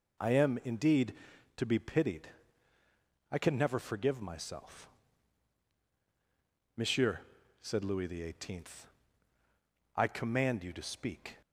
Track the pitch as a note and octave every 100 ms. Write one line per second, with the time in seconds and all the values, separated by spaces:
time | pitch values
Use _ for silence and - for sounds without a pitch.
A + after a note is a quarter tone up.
0 | _ _ A2 B2+ D3 A#2+ B2+ A2+ D3+ D3
1 | A2 - - - _ - A#2+ A2+ - D#3
2 | D3+ D#2+ - - _ _ _ _ _ _
3 | _ _ _ C#3+ E3+ C3+ C#3+ B2 - G#2+
4 | B2+ C3 F#2+ D#2+ - D#2 - - - _
5 | _ _ _ _ _ _ _ _ _ _
6 | _ _ _ _ _ _ _ - A2+ -
7 | A#2+ F2 - - _ _ - A2 G2 G2
8 | F2+ E2+ E2 D#2+ - F2+ D#2+ - - _
9 | _ _ _ _ _ _ _ _ _ -
10 | A2+ - A#2 B2 C3 A2+ F2+ F2 - -
11 | A#2+ F2 - - _